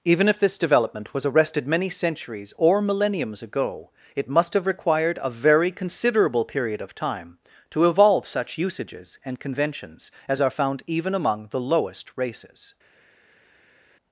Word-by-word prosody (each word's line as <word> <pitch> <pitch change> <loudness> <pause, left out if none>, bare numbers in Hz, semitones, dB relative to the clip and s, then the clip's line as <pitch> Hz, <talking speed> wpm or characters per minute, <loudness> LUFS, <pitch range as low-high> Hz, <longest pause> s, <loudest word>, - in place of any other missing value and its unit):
Even 175 +4 +4
if 210 0 +3
this 195 -1 +5
development 120 - +1
was 140 +1 0
arrested 155 -1 +3
many 170 +5 +1
centuries 155 - -2
or 175 +5 +4
millenniums 200 - -1
ago, - - -5 0.2
it 140 - -4
must 170 +6 +3
have 195 -2 +1
required 170 -3 0
a 135 - -2
very 150 +8 +4
considerable 185 - +2
period 115 -6 -4
of - - -12
time 85 +1 -7 0.3
to 165 +2 +3
evolve 200 +3 +5
such - - -3
usages 165 - -5
and 130 -2 -8
conventions 140 - -4 0.2
as 135 +1 +2
are 135 - +4
found 135 -1 -3
even 165 +3 -3
among 110 - -2
the 130 - -3
lowest 160 +6 -2
races. 125 -4 -4
155 Hz, 150 wpm, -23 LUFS, 130-180 Hz, 0.3 s, this